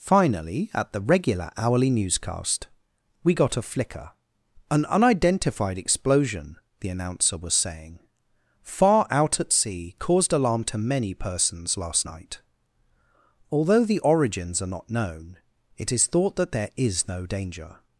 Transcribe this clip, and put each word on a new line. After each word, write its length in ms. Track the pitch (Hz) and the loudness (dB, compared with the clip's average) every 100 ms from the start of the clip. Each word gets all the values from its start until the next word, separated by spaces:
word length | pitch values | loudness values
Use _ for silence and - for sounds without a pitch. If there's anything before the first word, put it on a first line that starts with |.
Finally, 680 | - 196 269 95 80 110 214 | 4 4 4 0 -4 -6 -4
at 200 | - 107 | -4 -4
the 60 | 104 | -4
regular 520 | 101 185 180 92 80 - | 2 2 2 -2 -6 -2
hourly 340 | 113 123 131 | 2 2 2
newscast, 760 | 117 95 - 95 87 87 - - _ _ _ _ _ | 2 0 -2 -4 -8 -4 -4 -6 _ _ _ _ _
we 120 | 170 | 0
got 200 | 170 139 | 4 2
a 60 | - | 2
flicker: 480 | - 131 117 80 71 _ _ _ _ - _ | -4 -6 -6 -8 -16 _ _ _ _ -20 _
"An 120 | 147 147 | 0 2
unidentified 880 | 190 247 190 175 185 147 - 98 92 | 4 4 4 2 2 -2 -2 -4 -4
explosion," 800 | - - 131 139 139 98 73 - _ _ | -2 -2 4 4 2 -4 -10 -18 _ _
the 100 | 95 | -8
announcer 480 | 90 90 90 - 85 | -6 -6 0 0 0
was 160 | 85 | -2
saying, 460 | - 90 80 80 85 _ _ _ _ _ _ | 0 -2 -6 -18 -20 _ _ _ _ _ _
"far 440 | - - 190 214 - | -18 2 6 6 4
out 320 | 135 151 - | 2 2 0
at 100 | - | 0
sea, 460 | - 113 90 85 - | 0 0 -6 -10 -8
caused 320 | - 180 180 | 2 2 4
alarm 320 | 151 127 117 | 2 2 0
to 140 | 110 110 | -2 -4
many 360 | 110 139 104 | -2 -2 -2
persons 640 | 90 104 90 - 85 85 - | -4 -6 -2 -2 -2 -6 -6
last 320 | 85 - | -2 -4
night. 360 | - 80 76 - _ _ _ _ _ _ _ _ _ _ _ | -4 -10 -14 -18 _ _ _ _ _ _ _ _ _ _ _
Although 340 | 151 160 220 | -2 4 4
the 140 | 220 196 | 4 2
origins 600 | 139 160 131 92 87 87 | 4 4 2 0 -6 -6
are 140 | 92 | -4
not 160 | 85 - | -6 -4
known, 480 | 113 101 80 82 90 _ _ _ - | -4 -4 -6 -16 -20 _ _ _ -10
it 160 | 110 | -4
is 140 | 120 - | -2 0
thought 280 | 170 190 - | 0 0 -2
that 160 | 175 | -4
there 200 | 117 104 - | -2 -6 -2
is 320 | 127 87 - | -2 -2 -6
no 180 | 92 90 | -8 -6
danger. 520 | 98 92 80 78 - _ | -6 -6 -10 -16 -18 _